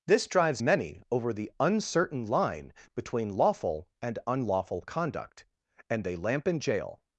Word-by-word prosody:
This 225 0 +6
drives 160 - +3
many 115 -4 +2
over 120 -1 0
the 105 0 -7
uncertain 175 - +2
line 75 -9 0 0.2
between 110 -5 -3
lawful 195 - +2
and 120 -1 -4
unlawful 100 -8 0
conduct - - -5 0.4
and 115 -2 -1
they 90 -2 -4
lamp 145 - 0
in 170 -4 +1
jail. - - -3
120 Hz, 140 wpm, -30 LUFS, -, 0.4 s, This